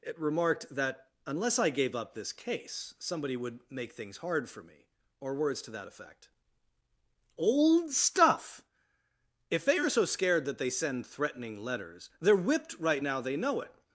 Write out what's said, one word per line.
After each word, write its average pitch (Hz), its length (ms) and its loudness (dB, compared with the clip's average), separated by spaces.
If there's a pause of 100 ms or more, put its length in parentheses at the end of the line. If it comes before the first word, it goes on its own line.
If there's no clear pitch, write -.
It 151 180 -10
remarked 160 500 0
that 131 400 -4 (180)
unless 196 320 0
I 196 100 4
gave 127 260 0
up 113 180 -6
this 104 200 -8
case, - 680 -10
somebody 143 360 -4
would 120 240 -6 (100)
make 127 240 -8
things 101 240 -10
hard 160 320 -2
for 98 140 -14
me, 80 240 -20 (320)
or 135 160 -6
words 143 280 0
to - 80 -12
that 101 160 -8
effect. - 420 -18 (1080)
Old 302 540 4
stuff! - 720 4 (880)
If 165 140 -2
they 302 140 4
are 294 100 2
so 220 160 4
scared 170 400 2
that 131 140 -4
they 131 100 0
send 127 380 -4
threatening 120 560 -6
letters, 98 480 -8 (100)
they're 202 140 6
whipped 202 440 0
right 156 240 2
now 139 200 -2
they 131 160 -2
know 220 240 -2
it!" - 120 -12 (220)